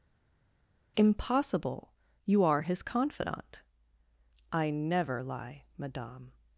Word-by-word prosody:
"Impossible; 245 +6 +2 0.3
you 200 -1 +5
are 150 -4 +5
his 180 +3 -3
confidant!" 260 +5 -3 0.9
"I 155 -2 +1
never 150 -4 -1
lie, 130 +1 -9
madame." 130 -3 -10
155 Hz, 80 wpm, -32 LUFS, 130-205 Hz, 0.9 s, you